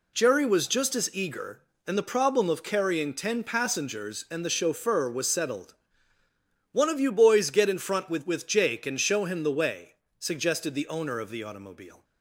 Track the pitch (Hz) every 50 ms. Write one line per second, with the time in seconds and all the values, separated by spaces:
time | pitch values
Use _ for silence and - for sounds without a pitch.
0 | _ _ _ - 220 247 269 294 294 247 202 170 135 - - 247 269 254 - 247
1 | - - - 190 190 165 120 - 98 98 101 _ _ _ _ _ _ - 185 202
2 | 196 - - 247 262 277 262 247 202 175 156 143 - - 208 208 196 190 175 160
3 | 151 147 131 - - 208 233 240 214 - - 233 240 240 - 175 147 127 110 107
4 | 101 104 107 - - _ 165 165 170 170 - - 180 165 147 - - 233 220 170
5 | 135 123 117 127 127 - - 180 165 131 113 95 92 - _ _ _ _ _ _
6 | _ _ _ _ _ _ _ _ _ _ _ _ _ _ - 214 294 320 320 277
7 | 269 269 202 196 226 220 220 214 185 139 - 202 208 196 190 165 - - 196 190
8 | 185 - 165 151 - 180 170 156 - - - 208 190 135 117 113 - 139 135 123
9 | - - 196 208 202 170 185 170 151 151 135 147 160 135 104 87 87 - _ _
10 | _ _ _ _ - - 170 139 135 170 160 - - 156 131 139 156 - 156 160
11 | 160 143 123 113 110 98 113 117 107 107 101 98 98 98 87 80 95 87 82 87
12 | _ _ _ _